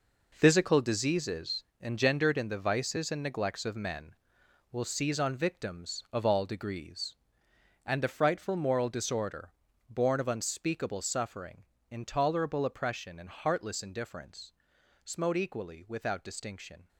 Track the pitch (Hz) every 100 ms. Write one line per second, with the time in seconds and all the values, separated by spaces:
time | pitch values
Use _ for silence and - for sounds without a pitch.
0 | _ _ _ - 156 165 180 151 120 107
1 | 131 170 143 82 80 - _ _ 117 117
2 | 131 143 156 143 113 101 98 110 - 160
3 | 160 151 143 120 98 - 117 107 98 76
4 | 80 - _ _ _ _ _ 120 120 -
5 | 143 147 139 127 170 - 104 85 87 -
6 | - 117 110 98 98 104 104 92 76 -
7 | - - _ _ _ _ _ _ - 139
8 | 127 - 151 175 - 185 139 127 123 117
9 | - 117 104 80 - _ _ _ _ 117
10 | 123 135 123 113 - - 160 160 117 98
11 | - 127 117 - 87 90 - _ _ 117
12 | 120 143 143 165 160 147 139 - 123 113
13 | - 85 90 - 151 175 107 - 98 95
14 | 117 87 69 - - _ _ _ _ _
15 | - - 170 170 190 113 90 82 95 110
16 | 117 98 - - 107 95 - 85 90